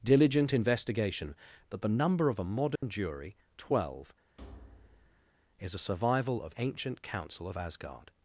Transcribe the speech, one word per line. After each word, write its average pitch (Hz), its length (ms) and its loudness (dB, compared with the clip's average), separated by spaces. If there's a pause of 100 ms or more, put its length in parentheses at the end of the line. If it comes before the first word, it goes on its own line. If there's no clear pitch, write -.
Diligent 139 480 6
investigation 113 840 0 (360)
that 95 100 -8
the 110 80 0
number 156 400 4
of 104 100 -2
a 92 60 -2
modern 131 420 -2
jury, 87 480 -6 (220)
twelve, 71 560 -2 (1400)
is 95 160 -8
a 98 60 -6
survival 120 640 0
of 78 120 -12
ancient 127 460 -4
council 85 440 -8
of 90 120 -6
Asgard. 78 520 -10 (140)